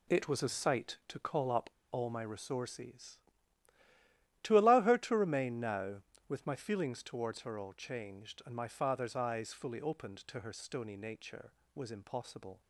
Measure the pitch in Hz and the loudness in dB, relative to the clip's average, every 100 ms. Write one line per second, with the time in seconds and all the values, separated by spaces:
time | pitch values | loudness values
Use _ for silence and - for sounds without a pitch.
0 | _ 175 - 135 135 - 160 123 - - | _ 2 2 0 0 2 2 2 -2 -14
1 | - - - 156 131 117 - _ _ 131 | -12 -10 -2 -2 2 0 0 _ _ -4
2 | 120 117 110 107 - 127 120 - 120 123 | -2 -4 -6 -8 -6 -4 -4 -8 -14 -14
3 | - - _ _ _ _ _ _ - - | -20 -20 _ _ _ _ _ _ -20 -20
4 | _ _ _ _ - 214 220 254 196 240 | _ _ _ _ 8 10 12 10 10 4
5 | - 220 190 139 127 120 117 101 98 101 | 4 2 4 2 0 0 0 0 -2 -8
6 | _ - _ 139 - 135 - 202 147 120 | _ -20 _ -4 -4 -4 -2 0 0 -4
7 | - 123 117 110 123 107 98 95 - 127 | -8 -4 -4 -4 -8 -6 -8 -10 -8 -6
8 | 104 98 90 - - 120 117 - 139 127 | -6 -12 -14 -16 -10 -6 -6 -2 0 0
9 | 120 131 120 113 110 - 139 117 151 156 | -2 -2 -2 -2 -6 -8 -8 -4 -4 -6
10 | 110 98 - 123 110 98 - 139 107 101 | -10 -12 -12 -10 -10 -12 -8 -8 -8 -8
11 | 110 110 - - - _ _ - 117 107 | -10 -10 -12 -14 -16 _ _ -10 -8 -10
12 | - 127 - - 98 95 | -6 -8 -8 -14 -14 -16